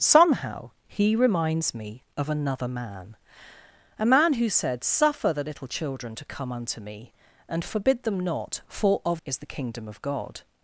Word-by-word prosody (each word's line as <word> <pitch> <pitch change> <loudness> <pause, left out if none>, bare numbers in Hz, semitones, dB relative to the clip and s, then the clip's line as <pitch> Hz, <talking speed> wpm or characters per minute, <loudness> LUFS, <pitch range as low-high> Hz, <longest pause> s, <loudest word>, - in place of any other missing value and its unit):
Somehow 315 -1 +6 0.2
he 210 +1 +2
reminds 165 - +2
me 110 +2 -10 0.2
of 145 - -2
another 140 -4 -2
man. 110 -5 -8 0.8
A 215 - 0
man 290 +7 +7
who 235 -3 +1
said: 125 - +1
"Suffer 300 - +3
the 145 -2 -3
little 145 -2 -9
children 130 -5 -5
to 145 - -10
come 135 -2 -7
unto 120 -2 -5
me, 105 +3 -13 0.4
and 165 0 -3
forbid 235 +7 +1
them 215 -6 -2
not; 180 -3 -3
for 200 -2 +2
of 170 -1 -1
is 130 -3 -2
the 145 - -14
kingdom 120 -6 -7
of 105 - -13
God." 140 -1 -5
145 Hz, 170 wpm, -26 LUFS, 125-205 Hz, 0.8 s, man